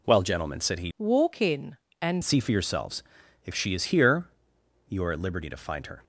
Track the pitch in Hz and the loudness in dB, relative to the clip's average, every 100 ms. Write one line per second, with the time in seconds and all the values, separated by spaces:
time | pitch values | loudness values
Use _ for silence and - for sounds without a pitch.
0 | - 110 90 87 78 69 - 82 87 - | 6 4 4 -2 -2 -4 -4 -4 -6 -6
1 | 214 254 339 - 196 143 147 143 _ _ | 0 2 2 2 -2 -2 -6 -16 _ _
2 | 170 180 - 139 - 101 - 76 50 - | -2 -2 2 2 4 0 0 -4 -6 -12
3 | _ - - _ - - 104 92 - 180 | _ -20 -20 _ -10 -6 -4 -4 0 4
4 | 123 156 175 _ _ _ _ _ _ 95 | 6 4 -2 _ _ _ _ _ _ -4
5 | 87 80 95 87 78 - - 76 - - | -2 -2 -4 -6 -8 -10 -8 -8 -8 -16